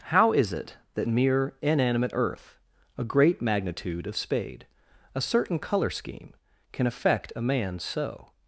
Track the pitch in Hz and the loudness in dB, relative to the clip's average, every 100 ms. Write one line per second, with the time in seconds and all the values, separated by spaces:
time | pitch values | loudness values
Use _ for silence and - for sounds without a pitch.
0 | - 185 226 185 101 82 - - _ - | 2 4 4 4 0 -2 -8 -16 _ -4
1 | 107 117 131 131 135 _ 143 156 127 120 | 0 2 4 2 -2 _ 0 2 2 2
2 | 120 - 117 - - _ _ _ _ - | 0 0 -2 -2 -16 _ _ _ _ -8
3 | 117 139 151 175 117 104 95 85 95 85 | 0 4 4 4 0 0 -2 -4 -4 -4
4 | 95 - - 131 95 64 - _ _ - | -4 -6 -2 -4 -4 -12 -18 _ _ -20
5 | _ 139 - 233 - 170 - 202 127 - | _ -6 0 0 0 -4 0 0 0 -2
6 | - - - - _ _ _ - 123 - | -10 -14 -16 -20 _ _ _ 0 0 2
7 | 185 113 - - 120 139 95 90 - 147 | 2 2 -2 -4 -2 0 -2 -4 -6 -6
8 | 139 - - _ | -6 -8 -18 _